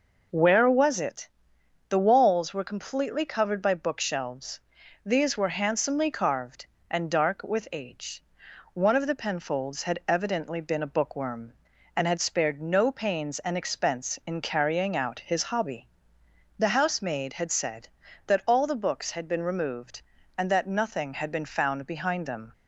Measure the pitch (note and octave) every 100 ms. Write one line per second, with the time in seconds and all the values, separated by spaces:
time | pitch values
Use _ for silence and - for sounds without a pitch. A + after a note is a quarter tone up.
0 | _ _ _ E3 F3 G3 B3 B3+ D4 A3
1 | D3 - - _ _ _ _ _ _ G3
2 | G3 B3+ A#3 F3 E3 G3 F#3 G3+ - C4+
3 | C#4 C#4+ D#4 A3+ G#3 G3+ G3+ F3+ E3+ D#3
4 | - C#3 B2 B2+ - - _ _ - -
5 | G3 B3+ C#4+ - F#3 E3+ G3+ A3 - C#4+
6 | D#4 - F3 C3+ B2 - - _ _ E3+
7 | E3 D#3+ D#3+ G3 - A3 G#3+ D3+ B2 -
8 | - - _ _ - - - F3+ G3 B3+
9 | C#4 C#4 G#3+ F3+ - C#3 C3+ C#3+ - F3
10 | - F3 G3+ F3+ D3+ E3+ D#3 D#3 D3 D#3+
11 | C#3+ C#3+ C3 A#2 A#2 _ _ _ _ -
12 | E3+ F3 - F3 D#3 C#3+ D#3+ F#3 B3 -
13 | G#3+ E3 D3 C#3 F#3 F3 - - E3+ B2+
14 | - - - E3 - D#3 D3 E3 G3 E3
15 | B2+ - - E3+ - A#3+ F3 A#2+ _ _
16 | _ _ _ _ _ - G#3 A#3 D#4 -
17 | F#3+ C#3+ C3+ - E3+ - B2+ A2+ - _
18 | - - - G3 - B3 C#4+ C4+ G3+ C3+
19 | - E3+ E3 E3+ E3+ F#3 D3 A#2+ A#2+ -
20 | _ _ _ - F#3 F#3+ F#3+ G3 A3 F3
21 | C#3+ C3+ D3+ D#3+ D3+ - C#3+ C#3 C3+ D#3+
22 | F3+ F3+ D3+ A#2 A2+ _